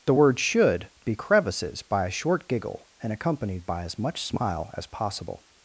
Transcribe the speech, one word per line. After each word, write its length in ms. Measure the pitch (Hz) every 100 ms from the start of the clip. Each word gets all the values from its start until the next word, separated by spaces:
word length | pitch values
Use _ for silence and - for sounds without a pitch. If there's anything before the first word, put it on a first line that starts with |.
| -
The 80 |
word 260 | 135 143 123
should 500 | - 226 170 87 - _
be 100 | -
crevices 680 | 110 - 208 120 - 87 -
by 240 | - 101 92
a 40 |
short 380 | - 156 180 -
giggle 400 | 120 101 98 - _
and 120 | 113
accompanied 520 | 107 170 151 104 92 -
by 200 | 87 87
as 120 | -
much 220 | 127 -
smile 500 | - - 107 80 78 -
as 100 | -
possible. 600 | - 104 - 85 - _ _